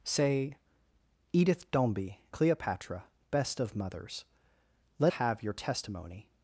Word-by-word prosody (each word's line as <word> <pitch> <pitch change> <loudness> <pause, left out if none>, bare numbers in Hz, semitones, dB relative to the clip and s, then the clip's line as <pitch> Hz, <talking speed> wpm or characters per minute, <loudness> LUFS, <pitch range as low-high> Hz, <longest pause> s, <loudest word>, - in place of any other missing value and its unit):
Say, 140 -1 +2 0.8
Edith 175 0 +4
Dombey! 105 -9 +1 0.2
Cleopatra, 160 0 0 0.3
best 140 -2 0
of 110 -3 -3
mothers, 95 -4 -7 0.7
let 165 +5 +5
have 115 - 0
your 105 - -2
testimony! 105 -5 -6
125 Hz, 105 wpm, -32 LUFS, 100-145 Hz, 0.8 s, let